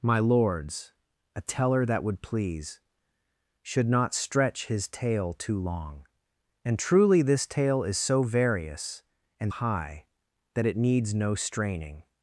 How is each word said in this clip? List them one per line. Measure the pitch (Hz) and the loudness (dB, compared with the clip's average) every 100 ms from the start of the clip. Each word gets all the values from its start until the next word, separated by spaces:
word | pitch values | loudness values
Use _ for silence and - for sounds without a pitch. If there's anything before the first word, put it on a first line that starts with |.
My | 117 113 | 2 2
lords, | 113 123 110 85 73 - - _ _ _ _ | 4 4 4 0 -6 -12 -14 _ _ _ _
a | - | -12
teller | - - 127 131 | -8 -2 2 2
that | 120 110 | 2 0
would | 104 95 | 0 -4
please, | - 113 98 80 76 - _ _ _ _ _ _ _ _ | -4 -2 -2 -4 -8 -16 _ _ _ _ _ _ _ _
should | - 135 117 | -4 0 2
not | 123 123 | 2 2
stretch | - - 139 131 - | -2 -2 2 0 -2
his | - 107 - | -4 -4 -4
tale | - 123 110 90 | -4 -2 0 -2
too | 82 - 101 | -4 -2 -2
long, | 90 85 78 71 71 _ _ _ _ _ | -2 -4 -8 -12 -20 _ _ _ _ _
and | 120 113 | -4 -2
truly | - 180 208 180 | 4 4 6 6
this | 135 139 | 4 2
tale | - - 139 135 | 0 0 0 2
is | 95 95 | 0 -2
so | - 135 | 0 2
various | 123 120 123 98 78 73 - - _ _ _ _ | 2 2 2 0 -4 -10 -12 -14 _ _ _ _
and | 107 | -4
high | - 120 98 76 76 _ _ _ _ _ | -2 -2 -2 -4 -12 _ _ _ _ _
that | 120 | -2
it | 113 98 | -2 2
needs | 120 127 107 | 2 2 0
no | 107 104 | 0 0
straining. | 104 - - 104 87 76 76 _ _ | -2 -4 -4 -4 -4 -8 -14 _ _